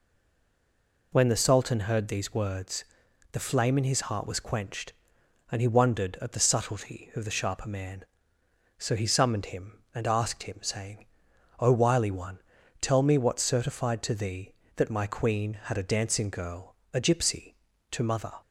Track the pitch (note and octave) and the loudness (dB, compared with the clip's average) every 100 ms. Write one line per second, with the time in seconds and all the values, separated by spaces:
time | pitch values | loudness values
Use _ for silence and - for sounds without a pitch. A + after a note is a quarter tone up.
0 | _ _ _ _ _ _ _ _ _ _ | _ _ _ _ _ _ _ _ _ _
1 | _ C3+ B2+ A2 - C3 - A#2 G2 A2+ | _ 4 4 4 6 4 4 -2 2 0
2 | G#2 G2+ G2 A2+ G2+ F#2+ F#2 - - _ | 0 -4 -2 -2 -2 -4 -6 -10 -10 _
3 | _ _ _ - - C3 A#2+ C3+ C3 C3+ | _ _ _ -8 0 2 4 4 2 0
4 | - G#2 - - - A2 G2+ - - _ | -2 -6 -4 -6 -4 -4 -4 -10 -12 _
5 | _ _ _ _ _ A#2+ A#2+ A#2 B2 A2 | _ _ _ _ _ 0 4 6 6 4
6 | F#2+ - A#2+ - - A#2+ - G#2 - A2+ | -2 -4 -10 0 2 2 -2 -8 -10 -16
7 | - B2 G#2+ - G#2 F#2 A2 G2 F#2+ F#2+ | -10 -8 -4 -2 -4 -4 -8 -8 -8 -12
8 | - _ _ _ _ _ _ _ - G#2+ | -16 _ _ _ _ _ _ _ -4 -2
9 | A2+ - B2+ G#2+ - F#2 G2 - _ A#2+ | 2 4 4 2 -4 -12 -14 -20 _ -6
10 | A2+ A2 A2+ - - G2 - G#2 G2 G#2+ | 0 0 0 -6 -10 -8 -8 -8 -12 -16
11 | - _ _ _ _ - A#2+ A#2+ A#2+ B2+ | -20 _ _ _ _ 0 2 6 4 4
12 | G#2 F#2 F2+ F#2+ _ _ _ _ - C3+ | 2 -2 -8 -14 _ _ _ _ 2 4
13 | C#3+ D3 A#2+ - - B2 A#2+ - B2 A2+ | 6 4 4 0 0 0 0 -2 -2 -2
14 | - A2 G2+ F#2 G2 _ _ - C#3+ G#2+ | -4 -4 -4 -6 -12 _ _ -2 -2 0
15 | G2+ - A#2+ G#2 G#2 G#2+ - A#2 F2+ G#2+ | -4 0 0 0 -2 -6 -6 -4 0 0
16 | A2 - G#2 F#2+ F2 F2 - _ _ C3 | 0 -2 -2 -4 -8 -10 -14 _ _ -2
17 | - - - - - _ _ _ _ - | 2 2 0 -4 -14 _ _ _ _ -2
18 | A2+ A2+ - - _ | 0 -2 -4 -14 _